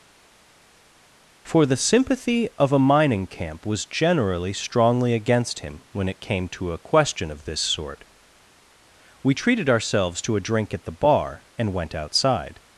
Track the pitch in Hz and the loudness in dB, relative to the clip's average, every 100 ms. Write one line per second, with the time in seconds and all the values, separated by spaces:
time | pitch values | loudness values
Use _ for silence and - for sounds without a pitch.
0 | _ _ _ _ _ _ _ _ _ _ | _ _ _ _ _ _ _ _ _ _
1 | _ _ _ _ - 165 143 131 - 233 | _ _ _ _ 0 2 4 2 4 2
2 | 262 262 - 233 214 - 139 139 135 143 | 2 -2 0 0 -2 0 2 4 6 6
3 | 151 104 92 - 82 78 107 107 - - | 4 2 -2 -8 -10 -8 -4 -4 -4 -2
4 | 160 175 98 87 90 101 - 120 117 123 | 2 2 0 -2 -4 -6 -2 2 4 4
5 | 123 117 104 120 120 - 73 76 _ 104 | 0 0 2 2 0 -8 -12 -14 _ -4
6 | 92 - - 95 92 - 90 82 - 156 | -4 -4 -6 -4 -4 -6 -6 -6 0 2
7 | 147 - 82 76 78 76 - - 71 69 | 2 -4 -8 -8 -10 -6 -4 -4 -6 -14
8 | - _ _ _ _ _ _ _ _ _ | -20 _ _ _ _ _ _ _ _ _
9 | _ _ 135 139 240 247 139 117 - 107 | _ _ -2 0 0 0 2 0 2 0
10 | 90 87 - 104 92 110 107 98 - 82 | 0 -2 -4 -4 0 -2 -2 -6 -10 0
11 | 151 120 71 69 _ - 110 92 80 82 | 2 2 0 -10 _ -4 -2 -2 -6 -8
12 | 76 - 135 110 67 - _ | -4 0 0 -2 -6 -16 _